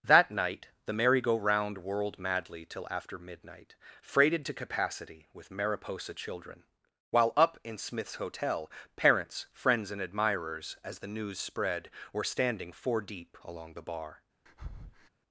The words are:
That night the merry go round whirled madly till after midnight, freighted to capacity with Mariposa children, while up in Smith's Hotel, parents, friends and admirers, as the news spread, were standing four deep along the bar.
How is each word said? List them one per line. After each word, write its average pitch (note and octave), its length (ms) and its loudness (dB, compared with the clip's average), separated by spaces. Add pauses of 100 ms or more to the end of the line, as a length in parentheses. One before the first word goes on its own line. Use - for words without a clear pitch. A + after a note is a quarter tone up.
That E3 280 8
night G2 380 -2 (180)
the G#2+ 60 -4
merry B2+ 280 4
go A#2+ 160 2
round G#2 400 0
whirled G2+ 400 -2
madly F2+ 480 -4
till F2+ 240 -10
after F2+ 300 -8
midnight, F2 560 -16 (260)
freighted D3+ 460 4
to C3+ 60 -4
capacity F2+ 760 -6
with E2+ 200 -16
Mariposa G2 640 -4
children, F2 480 -10 (480)
while A#2 260 6
up D#3+ 260 6
in A2+ 140 -8
Smith's - 380 -6
Hotel, F#2 560 -4 (240)
parents, A2+ 560 4
friends A2+ 400 0
and G2+ 100 -4
admirers, F2+ 840 -2
as F#2 140 -8
the G2+ 100 -10
news G#2 300 -6
spread, F#2 500 -4 (240)
were G#2 100 -2
standing A2 480 -2
four A#2 300 0
deep F#2+ 420 -12
along E2 300 -10
the D#2+ 100 -12
bar. D#2+ 400 -8 (1080)